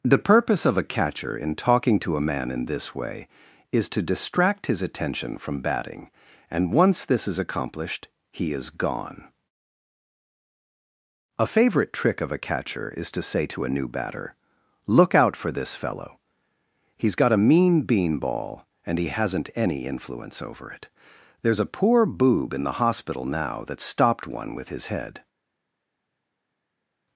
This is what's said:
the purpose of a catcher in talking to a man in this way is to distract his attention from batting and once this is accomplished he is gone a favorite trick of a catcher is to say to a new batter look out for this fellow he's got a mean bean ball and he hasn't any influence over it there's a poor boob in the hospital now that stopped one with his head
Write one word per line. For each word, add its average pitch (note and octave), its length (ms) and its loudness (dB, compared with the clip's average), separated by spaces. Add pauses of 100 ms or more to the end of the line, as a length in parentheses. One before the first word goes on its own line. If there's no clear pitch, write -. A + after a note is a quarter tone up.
the B2+ 140 6
purpose A3 480 4
of G#2+ 140 4
a E2+ 40 -2
catcher D2 540 -2
in D2+ 160 -4
talking A#2+ 460 2
to E2 180 -2
a D2 40 -2
man C#2+ 280 -2
in B1 160 -4
this C#2 300 -6
way A1 320 -8 (440)
is A2 180 2
to - 120 -2
distract F3 640 0
his G2 160 -2
attention C2+ 560 -6
from C#2+ 240 -6
batting A#1 480 -6 (400)
and F2 240 -2
once F3+ 320 4
this - 220 0
is F2+ 100 -2
accomplished D#2+ 720 -6 (240)
he E2 200 -2
is C2+ 200 -6
gone B1+ 540 -6 (2000)
a A2+ 80 4
favorite F#3 500 2
trick - 280 0
of D2+ 100 -2
a D2 80 -4
catcher - 580 -6
is E2 140 -6
to F2 120 -6
say E2 240 -2
to D#2 180 -6
a B1+ 40 -2
new C2+ 200 -2
batter G#1+ 480 -8 (500)
look E3 300 6
out A#2 180 4
for - 160 -4
this C2 240 -6
fellow G1+ 460 -8 (760)
he's G#2+ 200 0
got B2 160 4
a G#2+ 40 6
mean D#3+ 460 6
bean F2+ 360 2
ball A1 480 -4 (200)
and E2 120 0
he E2 100 0
hasn't F2+ 480 -2
any D#2+ 280 0
influence B1+ 560 -8
over A1 300 -12
it - 160 -18 (560)
there's A2+ 180 2
a G2 60 2
poor A3+ 400 4
boob F2 480 2
in C2+ 80 -2
the C#2 160 -4
hospital E2 460 -2
now C2 420 -4
that C2+ 140 -8
stopped - 480 0
one A1 260 -8
with - 160 -10
his - 180 -8
head A#1 380 -8 (1900)